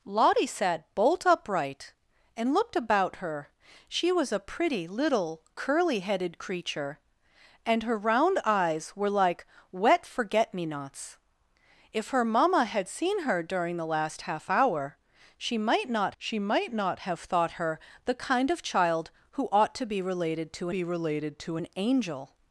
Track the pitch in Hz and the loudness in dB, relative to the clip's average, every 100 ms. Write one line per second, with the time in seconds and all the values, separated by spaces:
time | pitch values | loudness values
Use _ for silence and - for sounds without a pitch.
0 | - 202 285 403 302 - 190 165 _ - | -4 4 4 4 0 0 0 0 _ 2
1 | 233 359 359 330 - 185 139 139 - _ | 4 4 4 2 2 -2 -2 -6 -18 _
2 | _ _ _ - 233 320 480 339 226 208 | _ _ _ -4 0 2 0 -2 2 2
3 | 185 - 175 151 - _ - - _ - | 2 -2 -6 -6 -10 _ -20 -20 _ -2
4 | 339 359 269 202 - - 339 233 165 208 | 2 2 2 -2 -4 -2 0 0 -4 -2
5 | 311 240 165 160 _ - - 302 359 220 | 0 2 0 -6 _ -8 0 2 2 0
6 | 185 190 180 - - 180 - 160 143 147 | 0 -2 -2 -6 -6 -6 -4 -6 -6 -8
7 | _ _ _ _ - _ - 226 220 220 | _ _ _ _ -20 _ -2 0 0 -2
8 | 214 226 339 392 220 202 170 160 - 196 | 2 4 4 2 2 2 2 0 -6 -4
9 | 202 202 185 175 - - _ 185 220 349 | 0 4 2 2 -10 -20 _ 0 4 4
10 | - - 208 214 226 185 165 147 139 - | 2 -6 0 0 0 -2 -6 -6 -10 -14
11 | - - _ _ _ _ _ _ _ 214 | -18 -20 _ _ _ _ _ _ _ -8
12 | - 262 233 226 330 359 226 220 185 - | -2 0 2 4 4 4 2 -2 -4 -4
13 | 349 415 247 180 165 190 170 175 160 156 | -2 -2 0 -2 -2 -2 -2 -4 -2 -2
14 | 156 - - 156 - 196 262 160 139 - | -2 -6 -8 -8 -2 2 2 0 -6 -10
15 | _ _ - _ - 233 214 349 392 226 | _ _ -20 _ -4 -2 0 0 0 -2
16 | 185 - - 220 202 277 403 220 190 - | -2 -4 -6 -4 0 -2 -2 -4 -2 -4
17 | 196 165 - 180 165 - 165 156 - - | -6 -6 -2 0 0 -2 -4 -4 -12 -8
18 | - 254 - 247 269 339 - 202 175 165 | -6 -4 0 0 2 0 0 2 2 2
19 | 160 _ _ - 254 202 220 - 240 202 | -4 _ _ -6 2 4 4 0 -4 -4
20 | 185 180 165 160 160 - 175 180 170 175 | -2 -2 -2 -2 -6 -6 -4 -2 -2 -2
21 | 165 151 151 147 - 165 175 - 208 262 | 0 -2 -4 -8 -8 -6 -6 -4 0 0
22 | 185 135 135 _ _ | 0 -8 -12 _ _